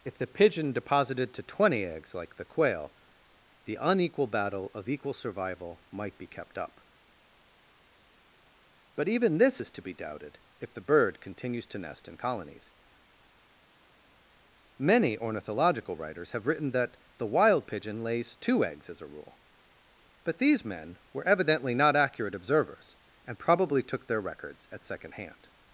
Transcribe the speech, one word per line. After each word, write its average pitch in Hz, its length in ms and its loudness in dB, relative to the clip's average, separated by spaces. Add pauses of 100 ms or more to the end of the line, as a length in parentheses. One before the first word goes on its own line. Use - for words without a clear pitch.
If - 140 -10
the 127 100 -2
pigeon 165 460 4
deposited 127 600 0
to - 100 -10
twenty 165 400 2
eggs 80 320 -8
like 85 220 -10
the 90 80 -10
quail 95 480 0 (680)
the 104 160 -6
unequal 170 460 2
battle 101 480 -2
of 101 160 -8
equal 143 240 -4
survival 92 680 -6 (100)
might 98 260 -8
be 92 80 -12
kept - 320 -14
up. - 240 -10 (2250)
But 151 120 0
even 220 300 2
this 254 240 4
is - 140 -6
to - 100 -12
be 92 100 -8
doubted 76 460 -10 (220)
if - 120 -10
the 110 80 -12
bird 117 400 4
continues 117 480 -6
to 107 100 -8
nest 80 280 -12
in 85 100 -14
colonies. 98 540 -6 (2000)
Many 156 400 4
ornithological 113 760 -2
writers 78 340 -10
have 110 160 -6
written 151 240 0
that 120 260 0 (220)
the 120 80 -4
wild 165 400 4
pigeon 107 380 -6
lays 117 320 -4
two 240 280 2
eggs 73 240 -6
as 85 140 -14
a 78 40 -12
rule, 76 340 -16 (840)
but - 140 -2
these 285 260 4
men 87 360 -10 (120)
were 143 140 -6
evidently 156 480 2
not 143 220 6
accurate 120 400 0
observers, 110 600 -2 (300)
and - 140 -10
probably 165 420 4
took - 240 -6
their 110 160 0
records 76 480 -10
at 104 140 -14
second - 300 -10
hand. 85 340 -16 (260)